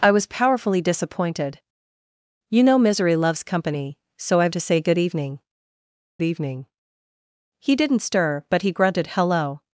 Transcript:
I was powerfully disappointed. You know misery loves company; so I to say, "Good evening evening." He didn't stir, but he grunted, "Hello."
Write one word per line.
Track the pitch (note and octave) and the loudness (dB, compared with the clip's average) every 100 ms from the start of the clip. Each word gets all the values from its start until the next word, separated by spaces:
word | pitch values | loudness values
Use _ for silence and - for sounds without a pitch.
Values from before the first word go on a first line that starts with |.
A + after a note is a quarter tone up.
I | G#3 | 4
was | G3+ | 4
powerfully | G3+ - B3+ B3+ G#3+ F#3 | 0 -2 0 0 0 0
disappointed. | E3+ F3 E3+ - E3+ E3 C#3+ C#3+ _ _ _ _ _ _ _ _ _ | 0 -2 -6 -4 -6 -4 -8 -8 _ _ _ _ _ _ _ _ _
You | A3+ | 4
know | C4 C4 | 4 6
misery | A3 G#3 F3 | 4 2 2
loves | E3 E3 D#3 | 2 0 -2
company; | - F3 E3 D3 C#3 C#3+ _ _ | -4 -4 -4 -6 -8 -14 _ _
so | - F3 | 0 2
I | F3 | 2
to | - | -2
say, | - E3 | -2 0
"Good | E3 E3+ | 2 0
evening | F3 D#3+ C#3 C#3+ _ _ _ _ _ _ _ - | 0 -4 -6 -12 _ _ _ _ _ _ _ -6
evening." | E3 E3 C#3+ C3 C3+ _ _ _ _ _ _ _ _ _ | -4 -2 -6 -8 -14 _ _ _ _ _ _ _ _ _
He | - | 0
didn't | C#4 D4+ B3 | 0 2 0
stir, | - G3 D#3+ D3 _ | 0 0 0 -2 _
but | F3 | -2
he | G3 | 0
grunted, | F3 F#3+ F3+ E3 | 0 0 0 -4
"Hello." | - F3 E3+ D3 C#3+ _ | -2 0 0 -2 -8 _